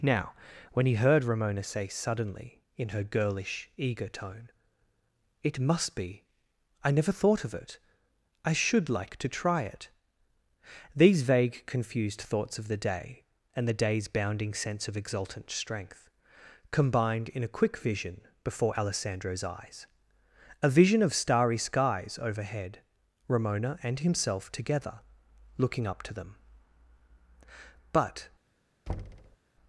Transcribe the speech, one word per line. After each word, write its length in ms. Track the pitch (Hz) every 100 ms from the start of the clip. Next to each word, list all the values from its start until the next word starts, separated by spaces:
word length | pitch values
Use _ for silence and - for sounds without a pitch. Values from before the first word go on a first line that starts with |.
Now, 320 | 143 113 - - - - -
when 120 | 127
he 100 | 131
heard 280 | 110 127 156
Ramona 400 | 120 113 107 101
say 240 | 95 107 98
suddenly 720 | - - 113 107 - 123 - _
in 140 | - 117
her 140 | 104
girlish, 680 | 101 113 104 98 95 - - -
eager 300 | 135 113 101
tone, 420 | - 98 107 117 _ _ _ _ _ _ _ _ _
"It 160 | 151 139
must 340 | 131 165 -
be; 320 | - 90 101 _ _ _ _ _ _
I 60 | 139
never 220 | 143 156
thought 320 | - 202 214
of 100 | 110
it; 240 | - - - _ _ _ _ _ _
I 100 | 160
should 360 | 160 - 233 165
like 260 | 107 95 -
to 120 | 135
try 320 | - 175 170
it," 280 | 104 - - _ _ _ _ _ _ _ - - -
these 260 | 143 175 180
vague 420 | 127 127 123 - -
confused 540 | 123 117 120 104 -
thoughts 360 | - 107 - -
of 100 | 107
the 100 | 107
day, 480 | 107 90 76 127 _ _ _
and 120 | - 120
the 100 | 107
day's 300 | 110 110 104
bounding 480 | 110 101 104 107
sense 320 | 104 110 107 -
of 100 | 104
exultant 540 | 101 104 95 110 -
strength, 580 | - - 107 90 - - _ _ - - - -
combined 580 | - 139 117 113 113 113
in 140 | 131
a 140 | 117 -
quick 200 | 220 -
vision 440 | 123 101 90 87 - _
before 360 | - - 113 110
Alessandro's 640 | 104 - 107 92 95 92
eyes, 420 | 92 90 - - - _ _ _ _ _ - -
a 80 | 147
vision 320 | 135 185 220
of 120 | 202
starry 440 | - - 120 120 117
skies 600 | - 135 135 98 - -
overhead, 580 | 117 104 98 110 92 - _ _ _ _ -
Ramona 500 | 120 110 104 123 147
and 180 | 120 131
himself 500 | 165 175 - 95 -
together, 520 | - 113 147 - - - - _ - - -
looking 280 | 127 - 110
up 160 | 92
to 100 | -
them. 240 | 101 92 101 - - _ _ _ - _ - _ - - - - - _
But 380 | 165 107 - - _ _ _ _ _ - 92 - - - _ _ _